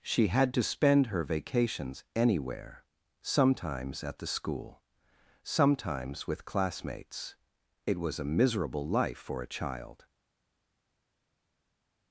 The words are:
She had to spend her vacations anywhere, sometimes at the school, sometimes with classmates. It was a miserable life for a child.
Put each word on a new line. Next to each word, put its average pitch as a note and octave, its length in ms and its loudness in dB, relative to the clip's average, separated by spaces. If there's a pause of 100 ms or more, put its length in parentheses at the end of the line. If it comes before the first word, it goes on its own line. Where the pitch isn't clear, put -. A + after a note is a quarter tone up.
She - 260 2
had B2 280 2
to B2 80 4
spend C#3+ 440 4
her G2 160 0
vacations D#2 800 -2 (120)
anywhere, B1+ 680 0 (380)
sometimes D2+ 840 0
at C#2+ 140 -6
the - 80 -8
school, B1 560 -6 (640)
sometimes D2 840 0
with - 200 -4
classmates. - 880 -4 (500)
It F#2 140 0
was D#2+ 180 -2
a D2 80 -4
miserable D#2 600 0
life F2 320 -2
for C2 260 -8
a B1 40 -8
child. A#1+ 580 -8 (2000)